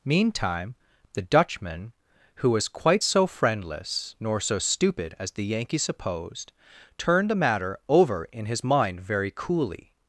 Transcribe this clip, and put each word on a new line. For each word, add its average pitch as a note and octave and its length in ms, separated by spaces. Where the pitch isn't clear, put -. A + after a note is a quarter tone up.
Meantime, B2+ 720
the - 80
Dutchman, F#2+ 720
who - 140
was A2 180
quite F3+ 360
so F#3+ 240
friendless F#2+ 920
nor A2 200
so G#2 180
stupid F#2 640
as F#2+ 120
the G#2 120
Yankee A2 340
supposed, - 760
turned F#3+ 320
the G#3+ 60
matter G#2+ 420
over C3 440
in A2+ 140
his A#2 180
mind A2+ 380
very G2 320
coolly. D3+ 580